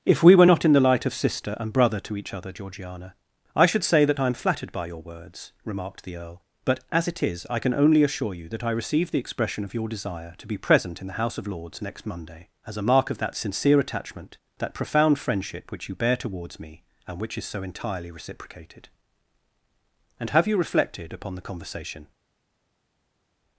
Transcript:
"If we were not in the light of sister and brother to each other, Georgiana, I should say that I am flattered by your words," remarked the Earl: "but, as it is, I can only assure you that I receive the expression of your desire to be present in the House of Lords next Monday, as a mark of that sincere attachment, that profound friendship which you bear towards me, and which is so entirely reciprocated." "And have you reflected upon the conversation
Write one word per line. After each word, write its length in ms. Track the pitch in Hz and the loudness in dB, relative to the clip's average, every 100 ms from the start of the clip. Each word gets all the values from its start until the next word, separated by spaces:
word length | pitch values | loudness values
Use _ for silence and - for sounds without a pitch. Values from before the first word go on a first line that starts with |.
"If 180 | - 147 | 2 8
we 120 | 170 | 10
were 120 | 185 175 | 10 10
not 180 | 165 | 8
in 80 | 160 | 6
the 80 | 143 | 6
light 240 | 131 127 | 6 4
of 100 | 131 | 0
sister 420 | - 123 - - 104 | -2 -2 -2 -8 -6
and 120 | 110 | -2
brother 280 | 127 120 104 | 2 2 2
to 160 | - 101 | -4 -8
each 160 | - | -6
other, 200 | 95 92 | -10 -10
Georgiana, 640 | 92 98 90 92 90 92 _ _ _ _ | -10 -12 -10 -12 -12 -14 _ _ _ _
I 120 | - 175 | 4 4
should 180 | 208 | 4
say 220 | - 156 147 | 2 4 4
that 140 | 143 | 2
I 80 | 127 | 0
am 60 | |
flattered 380 | 123 196 151 98 | 0 -2 -2 -6
by 140 | 95 87 | -6 -6
your 160 | 82 | -8
words," 500 | 82 85 85 - - _ 117 | -10 -12 -14 -16 -20 _ -8
remarked 380 | 98 95 - | -6 -8 -10
the 120 | - 87 | -12 -10
Earl: 260 | 85 87 _ _ | -12 -14 _ _
"but, 160 | - 131 _ | -2 -2 _
as 160 | 165 165 | -2 -2
it 160 | - | -2
is, 240 | 117 87 - | -4 -4 -6
I 100 | 117 | -2
can 140 | 131 | 0
only 280 | 135 147 156 | 4 6 6
assure 320 | 143 - 113 | 4 0 -6
you 140 | 90 82 | -6 -10
that 160 | 107 | -6
I 60 | 117 | -2
receive 420 | 113 - 151 175 | -4 0 -2 0
the 60 | 143 | -2
expression 440 | - - 110 - | -4 -4 -2 -2
of 120 | 101 | -6
your 160 | 117 110 | -4 -4
desire 460 | 107 104 85 85 - | -6 -8 -8 -12 -16
to 80 | 104 | -8
be 100 | 104 | -8
present 460 | - 147 92 85 | 2 2 2 -8
in 60 | 95 | -8
the 120 | 95 | -4
House 160 | 117 - | -4 -4
of 100 | 101 | -6
Lords 360 | 90 82 - | -6 -8 -10
next 240 | 101 - 107 | -10 -8 -10
Monday, 420 | 87 80 82 82 _ - | -10 -12 -16 -20 _ -10
as 120 | 104 | -2
a 40 | |
mark 280 | 104 131 - | 4 4 2
of 80 | 110 | -4
that 180 | 110 - | -4 -4
sincere 420 | 104 - 143 143 | -6 0 4 4
attachment, 600 | 135 110 - 90 87 - _ _ | 2 -6 -8 -14 -16 -20 _ _
that 160 | - | -8
profound 440 | - 123 151 156 143 | -6 -2 2 4 2
friendship 520 | - 104 90 - - | 0 -4 -4 -12 -10
which 200 | 95 - | -12 -10
you 60 | 92 | -4
bear 200 | 117 123 | -2 -2
towards 420 | 110 92 85 - | -4 -8 -10 -12
me, 260 | 80 78 _ _ - | -14 -16 _ _ -12
and 140 | 90 | -8
which 160 | 110 - | -6 -8
is 80 | |
so 180 | - 101 | -8 -8
entirely 480 | 92 - 113 92 87 | -8 -8 -6 -6 -8
reciprocated." 760 | 82 - - - - 80 - - _ _ _ _ _ _ _ _ _ _ _ _ _ | -14 -14 -14 -16 -16 -18 -20 -20 _ _ _ _ _ _ _ _ _ _ _ _ _
"And 120 | 117 | 0
have 180 | 156 170 | 2 2
you 80 | 208 | 0
reflected 560 | 160 - - - 82 | 2 0 0 -6 -10
upon 220 | - 101 | -8 -8
the 80 | 90 | -8
conversation 640 | - 90 82 85 78 78 73 _ _ _ _ _ _ _ _ _ _ _ _ _ _ | -8 -10 -10 -10 -10 -14 -18 _ _ _ _ _ _ _ _ _ _ _ _ _ _